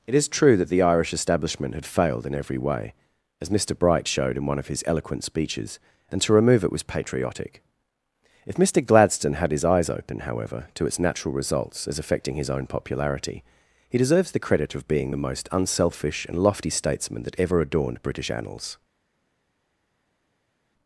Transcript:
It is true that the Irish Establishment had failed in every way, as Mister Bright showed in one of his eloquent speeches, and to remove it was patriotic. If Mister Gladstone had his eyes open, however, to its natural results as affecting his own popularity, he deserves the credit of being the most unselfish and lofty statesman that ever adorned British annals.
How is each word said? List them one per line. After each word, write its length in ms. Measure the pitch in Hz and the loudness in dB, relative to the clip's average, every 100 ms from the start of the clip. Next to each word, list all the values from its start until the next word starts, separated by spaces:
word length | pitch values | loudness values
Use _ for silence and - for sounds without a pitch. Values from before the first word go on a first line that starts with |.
| - | 2
It 80 | |
is 120 | 139 - | 0 2
true 300 | - 147 104 | 4 6 6
that 120 | 80 | 4
the 120 | 90 | 4
Irish 320 | 90 85 80 | 6 4 2
Establishment 640 | 80 - 85 80 - 69 | -2 0 0 0 -4 -6
had 100 | 76 | -6
failed 400 | - - 82 60 | -4 0 2 0
in 80 | 65 | -4
every 240 | 71 71 65 | -6 -4 -4
way, 380 | 69 65 55 _ _ _ _ _ | -2 -2 -6 _ _ _ _ _
as 120 | 80 | -2
Mister 240 | 101 - | -2 0
Bright 320 | - 87 78 69 | 2 4 4 0
showed 280 | - 65 | -2 -2
in 120 | 65 71 | -2 -2
one 100 | 71 | -4
of 100 | - | -4
his 160 | 67 - | -6 -2
eloquent 360 | 80 - 65 | -2 -2 -8
speeches, 560 | - 80 76 - 55 - _ _ _ | -4 -4 -4 -4 -8 -14 _ _ _
and 120 | 92 | -4
to 100 | - | 4
remove 300 | 107 113 123 | 6 8 6
it 80 | 92 | 4
was 100 | 78 | -4
patriotic. 800 | - 78 - 65 62 - - - _ _ _ _ _ _ _ _ - | -6 -6 -4 -4 -6 -6 -12 -14 _ _ _ _ _ _ _ _ -8
If 100 | 131 | 2
Mister 240 | 190 175 | 4 4
Gladstone 540 | 120 110 101 - 73 | 6 8 8 4 -2
had 160 | 73 85 | 0 0
his 120 | 76 | 2
eyes 280 | 82 90 82 | 4 4 2
open, 300 | 58 - 55 | -4 -8 -10
however, 440 | - 58 57 60 - | -8 -8 -8 -10 -12
to 140 | - 80 | -4 -4
its 120 | - | 0
natural 360 | 87 - - | -2 -2 -6
results 520 | 67 67 73 - - - | -4 -2 -2 -4 -8 -8
as 120 | 73 | -8
affecting 360 | - 85 71 | -4 -4 -4
his 140 | 69 65 | -6 -4
own 160 | 67 | -4
popularity, 760 | 65 - - 65 73 69 - - _ _ _ _ _ | -4 -8 -6 -4 -2 -4 -6 -12 _ _ _ _ _
he 100 | 120 | 0
deserves 320 | 127 170 180 | 4 2 2
the 80 | 110 | -4
credit 340 | - 87 73 | 0 0 0
of 140 | 69 - | -6 -2
being 240 | 76 67 | 0 0
the 80 | 71 | -4
most 320 | 67 65 - | -4 -6 -4
unselfish 760 | 92 95 - 87 - 76 - - | -2 0 2 0 0 -6 -6 -6
and 120 | 85 | 2
lofty 300 | 101 98 82 | 2 2 -4
statesman 540 | - - 69 - 57 | -2 -2 -4 -6 -8
that 160 | 60 - | -8 -2
ever 200 | 85 87 | 0 2
adorned 420 | 71 80 65 60 | 2 0 -2 -4
British 300 | 69 65 65 | -6 -6 -6
annals. 480 | 57 50 52 - - _ _ _ _ _ _ _ _ _ _ _ _ _ _ _ _ _ _ _ _ | -6 -8 -12 -14 -16 _ _ _ _ _ _ _ _ _ _ _ _ _ _ _ _ _ _ _ _